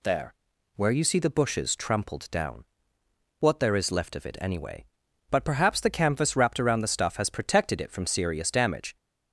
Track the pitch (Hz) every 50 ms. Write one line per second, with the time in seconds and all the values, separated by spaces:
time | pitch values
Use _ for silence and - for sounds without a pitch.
0 | - 104 90 78 65 - _ _ _ _ _ _ _ _ _ - 101 107 123 147
1 | 160 - - 185 160 156 - - 143 - - - 67 - - - - - 113 104
2 | 104 - - 71 - - - 85 78 69 57 55 - _ _ _ _ _ _ _
3 | _ _ _ _ _ _ _ _ - 151 - _ 131 110 101 101 92 - 92 87
4 | 85 - - 82 - 64 - - - 95 92 82 71 50 50 50 - _ _ _
5 | _ _ _ _ _ _ - 139 - 170 143 131 175 208 - - - 226 - -
6 | 165 147 143 - 151 139 - 170 123 120 - - 123 120 117 113 110 107 - -
7 | 90 85 - - 104 - - - - - - 202 - - - 80 78 - - -
8 | 92 - - - 87 85 80 78 80 - - 123 123 110 78 - - - - _
9 | _ _ _ _ _ _